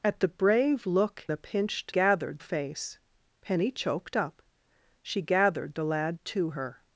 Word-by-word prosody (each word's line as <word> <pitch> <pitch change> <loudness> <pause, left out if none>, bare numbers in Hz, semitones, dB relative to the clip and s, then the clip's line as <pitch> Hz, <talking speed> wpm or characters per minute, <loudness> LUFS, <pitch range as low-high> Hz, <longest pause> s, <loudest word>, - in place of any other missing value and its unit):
At 210 -1 +1
the 190 - +4
brave 230 - +3
look 200 +3 +1
the 155 0 -2
pinched, 205 +5 -3
gathered 185 -5 +3
face, 150 -3 -5 0.4
Penny 195 +5 0
choked - - -3
up. - - -1 0.6
She 200 - -3
gathered 190 -5 +3
the 160 - -4
lad 155 +2 -2
to 180 -6 -1
her. 135 -5 -8
185 Hz, 145 wpm, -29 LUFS, 155-205 Hz, 0.6 s, the